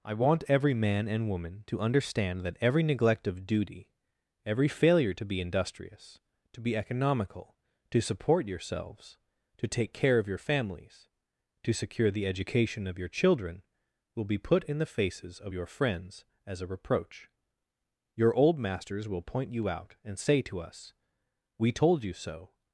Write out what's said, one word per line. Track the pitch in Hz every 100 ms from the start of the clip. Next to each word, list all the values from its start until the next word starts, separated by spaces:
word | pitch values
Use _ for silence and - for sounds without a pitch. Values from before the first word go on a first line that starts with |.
I | 107
want | 107 131 160 -
every | 139 143
man | 120 107 101 107
and | 110 110
woman | 92 82 98 -
to | 101
understand | 110 135 - - 95 92
that | 90 82
every | 120 151
neglect | 156 127 113 113 104
of | 92
duty, | 92 107 101 90 - _ _ _ _ _
every | 104 107 143
failure | - 160 175 113
to | 92
be | 104 92
industrious, | 87 95 90 - 87 - - - _ _ _
to | -
be | 117
economical, | 110 - 123 139 131 95 - - _ _ _ _
to | 120
support | - 104 - 175 107
yourselves, | 90 - 85 82 - - - _ _ _ _
to | 117
take | - 110
care | - 139 120
of | 101
your | 95
families, | - 143 107 85 - - _ _ _ _ _ _
to | -
secure | 110 104 - 110
the | 104
education | 95 92 92 120 113 - 95
of | 90
your | 90
children, | - 185 156 87 92 _ _ _ _ _
will | -
be | 104 104
put | - 180
in | - 147
the | 156
faces | - 95 - 87 87
of | 101
your | 92 87
friends | - 131 87 92 - _ _ -
as | 92
a | 92
reproach. | 95 - 120 85 - - _ _ _ _ _ _ _ _ -
Your | 113
old | 117 151 160
masters | 104 90 - 101 110
will | 90
point | - 127 135
you | 120 101
out | 85 - -
and | 110 98
say | - 147
to | - 92
us, | 82 - - _ _ _ _ _ _ -
'We | 113
told | - 156 170 104
you |
so.' | - - 80 92 _ _